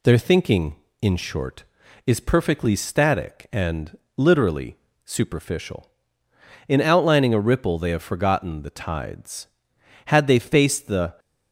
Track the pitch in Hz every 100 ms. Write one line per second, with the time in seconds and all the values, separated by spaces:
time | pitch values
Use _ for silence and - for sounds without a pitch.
0 | - 120 - 185 - 101 78 - _ _
1 | 107 90 - 78 65 - _ _ _ -
2 | - 117 - 170 175 151 117 101 - -
3 | 151 113 - _ - 110 87 80 76 -
4 | _ - 143 165 101 73 62 - _ _
5 | - - 113 78 - 80 - - _ _
6 | _ _ _ _ _ - - 139 156 175
7 | 160 147 131 110 107 127 98 85 87 82
8 | - 90 98 95 92 78 71 - - 80
9 | 53 50 - - - _ _ _ _ -
10 | - 151 139 123 - 143 139 - - 98
11 | 85 - _ _ _